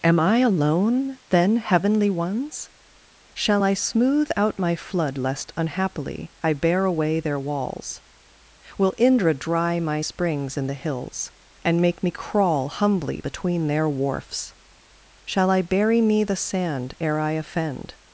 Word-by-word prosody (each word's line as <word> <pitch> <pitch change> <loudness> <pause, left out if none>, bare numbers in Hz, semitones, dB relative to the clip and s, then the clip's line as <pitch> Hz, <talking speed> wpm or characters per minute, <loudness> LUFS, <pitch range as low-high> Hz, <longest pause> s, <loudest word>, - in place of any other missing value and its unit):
"Am 165 0 +6
I 200 +9 +4
alone, 230 - +2
then, 185 +5 +4
Heavenly 205 -1 +3
Ones? 200 - -4 0.6
Shall 205 -2 +2
I 195 0 +3
smooth 265 +9 +2
out 210 0 +1
my 175 -2 +1
flood 160 -6 -3
lest 130 +1 -4
unhappily 160 - -4
I 160 -2 +2
bear 170 +6 +1
away 160 -3 0
their 150 -3 -2
walls? 140 -1 -5 0.8
Will 190 -1 +2
Indra 235 -9 +5
dry 170 +4 -1
my 155 -2 -1
springs 150 -3 -3
in 135 -2 -3
the 140 - -4
hills 135 -3 -6 0.3
and 170 0 +3
make 175 +1 +1
me 175 - +1
crawl 165 -11 0
humbly 200 -1 0
between 175 -4 -2
their 155 +1 +1
wharfs? 135 -1 -3 0.7
Shall 190 -1 +1
I 190 0 +4
bury 210 +6 +3
me 215 -1 +3
the 200 -2 -2
sand 155 -10 -3
ere 155 -2 0
I 155 0 -1
offend?" 155 -1 -5
170 Hz, 145 wpm, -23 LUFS, 155-200 Hz, 0.8 s, Am